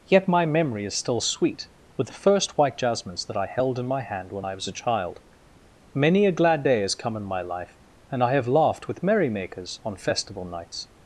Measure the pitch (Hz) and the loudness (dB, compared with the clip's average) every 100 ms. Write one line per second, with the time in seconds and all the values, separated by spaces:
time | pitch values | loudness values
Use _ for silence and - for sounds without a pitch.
0 | - 190 190 175 170 156 156 107 101 - | 6 4 6 2 4 2 2 -2 -4 -4
1 | - 117 - - 320 - - - - - | -2 0 -2 0 0 -2 -14 -20 -12 -6
2 | 135 - 196 202 - - 143 - 123 113 | -6 0 2 4 2 2 0 2 -2 -2
3 | 98 87 - 110 95 - 131 123 123 135 | -6 -10 -6 -4 -4 0 -2 -2 -4 -4
4 | 120 98 92 101 98 95 98 - 120 113 | -4 -8 -6 -8 -6 -6 -8 -4 -2 -2
5 | 87 - - - - - - - - 139 | -2 -8 -20 -20 -20 -20 -20 -20 -8 2
6 | 147 196 202 170 170 160 139 120 98 - | 4 6 4 4 2 4 4 2 2 -2
7 | 120 110 98 92 90 87 87 - - - | -4 -6 -6 -6 -4 -6 -8 -16 -20 -20
8 | - 131 123 139 123 147 143 98 - 117 | -8 0 2 2 2 4 4 0 -6 -2
9 | 180 214 147 104 90 - 90 - 110 98 | 0 2 2 0 -6 -10 -12 -8 -8 -4
10 | - - - 98 90 85 85 - - - | -2 -2 -4 -10 -8 -10 -10 -12 -14 -20